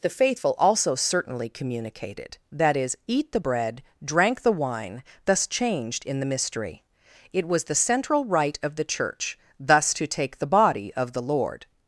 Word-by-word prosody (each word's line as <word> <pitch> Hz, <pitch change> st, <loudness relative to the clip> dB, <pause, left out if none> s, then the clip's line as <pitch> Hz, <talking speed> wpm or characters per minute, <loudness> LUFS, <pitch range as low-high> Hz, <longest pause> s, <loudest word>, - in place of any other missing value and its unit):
The 180 Hz, -, 0 dB
faithful 260 Hz, +4 st, +1 dB
also 195 Hz, -3 st, +4 dB
certainly 130 Hz, -5 st, 0 dB
communicated, 115 Hz, -5 st, -9 dB
that 150 Hz, -1 st, +3 dB
is, 130 Hz, -2 st, -2 dB
eat 290 Hz, +6 st, -1 dB
the 235 Hz, -, 0 dB
Bread 120 Hz, -, -2 dB, 0.2 s
drank 175 Hz, -, +2 dB
the 235 Hz, -, +5 dB
Wine 120 Hz, -, -5 dB, 0.2 s
thus 195 Hz, -1 st, +3 dB
changed 170 Hz, -, -2 dB
in 135 Hz, 0 st, -4 dB
the -, -, -2 dB
Mystery. 135 Hz, -1 st, -3 dB, 0.5 s
It 190 Hz, -3 st, -1 dB
was 170 Hz, -2 st, 0 dB
the 150 Hz, -, -4 dB
central 270 Hz, -, +3 dB
rite 155 Hz, -, +1 dB
of 150 Hz, +1 st, -4 dB
the 155 Hz, -, -2 dB
Church -, -, -3 dB, 0.2 s
thus 150 Hz, +2 st, +5 dB
to 155 Hz, -, -3 dB
take 140 Hz, -2 st, -4 dB
the 145 Hz, -, -3 dB
Body 145 Hz, -, +4 dB
of 125 Hz, -1 st, -3 dB
the 125 Hz, -1 st, -4 dB
Lord. 145 Hz, +4 st, -3 dB
150 Hz, 170 wpm, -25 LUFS, 130-195 Hz, 0.5 s, the